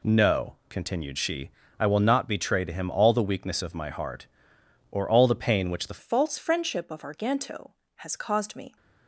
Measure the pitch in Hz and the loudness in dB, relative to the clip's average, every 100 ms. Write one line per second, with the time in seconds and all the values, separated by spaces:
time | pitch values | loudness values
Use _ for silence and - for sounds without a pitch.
0 | 110 110 101 71 55 - _ 98 87 90 | 4 6 6 4 -2 -12 _ -8 -4 -4
1 | 71 67 - 71 67 _ _ _ 107 101 | -6 -6 -6 -6 -10 _ _ _ 2 4
2 | 104 123 - 101 - 98 87 85 92 92 | 4 2 0 -4 0 0 0 -4 -4 4
3 | 110 117 101 98 98 - 85 85 76 73 | 4 6 0 -2 -4 -6 -6 -8 -8 -6
4 | 73 62 - _ _ _ _ _ _ 101 | -8 -8 -16 _ _ _ _ _ _ -4
5 | 98 117 127 117 - 104 90 87 - - | 4 6 6 4 2 0 0 -4 -6 -12
6 | - 240 302 - - 339 339 180 - 156 | -2 0 0 -2 -2 -2 -2 -6 -8 -12
7 | 139 151 226 277 - - - _ _ - | -12 -6 -4 -4 -4 -12 -14 _ _ -18
8 | 165 - - 214 208 - - _ _ _ | -12 -10 -2 -2 -2 -10 -14 _ _ _